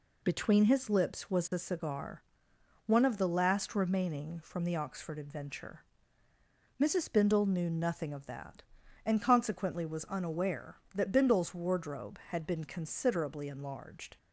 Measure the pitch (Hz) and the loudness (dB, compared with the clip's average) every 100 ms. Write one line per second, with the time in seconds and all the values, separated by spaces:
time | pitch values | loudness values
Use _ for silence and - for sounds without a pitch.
0 | _ _ - 175 - 208 208 269 - 202 | _ _ -2 0 4 6 8 6 4 2
1 | 170 - - 185 165 175 - 175 156 139 | 2 -2 -2 0 0 -6 -4 -4 -4 -6
2 | - - _ _ _ _ _ _ - 220 | -8 -12 _ _ _ _ _ _ 2 4
3 | 262 208 185 175 180 196 - 208 180 190 | 4 2 0 2 2 2 -2 -2 0 0
4 | 180 147 147 170 - 180 170 170 143 - | 0 -4 -6 -10 -8 -4 -2 -2 -4 -8
5 | - 151 143 147 143 - - - _ _ | -10 -8 -8 -8 -8 -10 -12 -16 _ _
6 | _ _ _ _ _ _ _ _ 302 370 | _ _ _ _ _ _ _ _ 0 0
7 | - 220 202 208 202 185 175 165 170 160 | 2 2 4 4 4 2 0 0 -2 -2
8 | 147 143 139 123 - - _ - - - | -6 -6 -8 -10 -10 -18 _ -20 -20 -8
9 | - 220 262 240 233 190 185 151 160 156 | -2 0 4 4 4 -2 -4 -2 -4 -6
10 | - 190 175 160 190 135 - - _ 190 | -6 -4 -2 0 -2 -2 -8 -18 _ -2
11 | 196 254 269 202 170 175 175 180 156 139 | 2 4 6 4 2 -4 -2 -2 -2 -8
12 | 107 - - 170 160 160 156 - 185 - | -8 -12 -8 -6 -2 -4 -4 -8 -8 -2
13 | 262 190 147 147 143 139 143 135 - 175 | 0 0 -2 -4 -8 -8 -8 -10 -12 -16
14 | - - _ | -16 -18 _